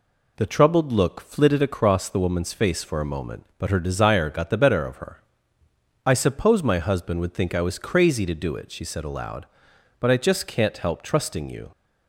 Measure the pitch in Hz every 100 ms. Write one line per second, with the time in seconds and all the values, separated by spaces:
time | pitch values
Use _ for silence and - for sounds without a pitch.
0 | _ _ _ - 107 - 151 170 151 110
1 | 87 - - - 147 143 139 - 107 95
2 | - 101 90 87 87 - 104 80 - 78
3 | 73 69 60 55 _ _ 92 95 85 92
4 | 107 104 76 78 82 107 139 92 67 65
5 | - - _ _ _ _ _ _ _ _
6 | - 131 147 - 214 226 139 90 82 92
7 | - 85 85 - 90 87 87 - - 180
8 | 175 123 90 80 82 57 - - 85 85
9 | 76 67 57 58 - _ _ _ _ _
10 | 120 127 190 190 - - 107 - 87 80
11 | - 151 - 85 69 58 53 _ _ _